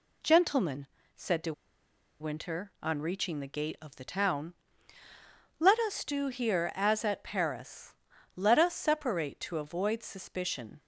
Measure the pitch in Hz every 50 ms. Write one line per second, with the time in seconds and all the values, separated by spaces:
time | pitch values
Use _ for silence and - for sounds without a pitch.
0 | _ _ _ _ - - 311 349 349 - - 269 196 156 131 139 135 _ _ _
1 | _ _ _ - - - 175 160 - 165 156 _ _ _ _ _ _ _ _ _
2 | _ _ _ _ 156 156 151 156 - - 160 170 208 196 _ _ - 160 156 147
3 | 147 165 190 196 - - 160 147 139 139 - 147 151 156 - _ - 147 - -
4 | 127 - - 190 202 190 156 143 151 170 175 _ _ _ _ _ _ - - -
5 | - - - - - - - - _ _ _ _ 320 370 440 466 466 415 - -
6 | - - 285 285 285 277 240 - 247 226 196 170 170 170 - - 196 208 220 214
7 | - 214 208 - - - - 196 170 151 131 117 131 - - - - - _ _
8 | _ _ - - - _ _ 185 190 208 233 277 330 359 - - - 302 302 302
9 | - 262 196 170 156 143 - _ - - 170 156 151 147 - 175 196 208 226 226
10 | - - - 190 - - _ 180 180 - - - 120 104 - 147 _